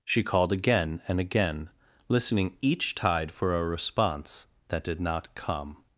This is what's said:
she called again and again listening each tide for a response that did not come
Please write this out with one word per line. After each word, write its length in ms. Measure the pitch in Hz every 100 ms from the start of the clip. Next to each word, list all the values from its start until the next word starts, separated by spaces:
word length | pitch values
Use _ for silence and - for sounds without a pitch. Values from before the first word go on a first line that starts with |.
she 180 | - 120
called 280 | 101 92 90
again 500 | 95 107 110 80 80 -
and 120 | 92
again 500 | 90 110 90 78 82 _ _ _ _
listening 480 | 120 - 107 92 -
each 340 | 135 175 -
tide 380 | - 101 85 80
for 220 | - 92
a 100 | 87
response 840 | 85 85 - - 104 73 - - - _ _
that 160 | 82
did 180 | 90 82
not 340 | 85 82 -
come 480 | - - 78 73 76 _